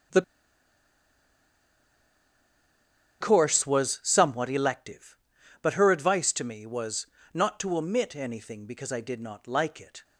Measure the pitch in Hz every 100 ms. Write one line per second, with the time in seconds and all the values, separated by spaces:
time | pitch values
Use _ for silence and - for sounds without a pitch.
0 | _ 185 180 _ _ _ _ _ _ _
1 | _ _ _ _ _ _ _ _ _ _
2 | _ _ _ _ _ _ _ _ _ _
3 | _ _ - 208 151 - - 139 131 -
4 | - - 165 120 123 139 139 127 - -
5 | - _ _ _ - - 156 160 202 170
6 | 143 190 147 - 123 110 110 120 110 104
7 | - _ - 165 208 - 190 170 160 240
8 | 220 147 131 113 - 107 104 120 135 123
9 | 117 120 113 104 - 131 160 - 95 -
10 | _